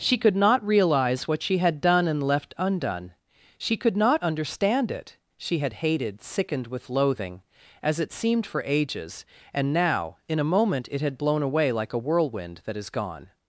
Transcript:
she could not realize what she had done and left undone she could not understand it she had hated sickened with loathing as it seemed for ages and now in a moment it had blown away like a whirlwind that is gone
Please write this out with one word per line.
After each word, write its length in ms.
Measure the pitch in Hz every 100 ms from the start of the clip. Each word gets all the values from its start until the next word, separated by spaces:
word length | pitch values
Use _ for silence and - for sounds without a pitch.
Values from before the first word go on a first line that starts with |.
she 160 | - 247
could 180 | 220
not 300 | 190 202 254
realize 640 | 208 208 180 143 127 127 -
what 160 | 156
she 140 | - 185
had 240 | 175 151
done 260 | 175 180 175
and 160 | 151
left 320 | 139 143 - -
undone 580 | 190 190 127 90 90 _ _ _ _ _
she 180 | -
could 220 | 226 233 196
not 260 | 220 311
understand 680 | 170 156 151 - 196 254 220
it 260 | 95 - _ _ _
she 180 | - 165
had 120 | 139
hated 480 | 104 160 160 117 98
sickened 460 | - - 185 139 117
with 240 | 123 -
loathing 500 | 127 139 127 92 90 _ _ - -
as 160 | 151 151
it 140 | 160
seemed 320 | - 226 233
for 180 | 220 147 113
ages 580 | 151 143 98 82 - - - -
and 180 | - 139
now 460 | 160 175 117 82 - -
in 140 | 156
a 20 |
moment 460 | 151 185 220 139 -
it 100 | 139
had 160 | 147 131
blown 260 | 147 151
away 280 | 139 147 147
like 220 | 113 110
a 40 | 120
whirlwind 640 | 123 170 151 110 87 85
that 100 | -
is 140 | 104 101
gone 400 | 123 101 80 90 _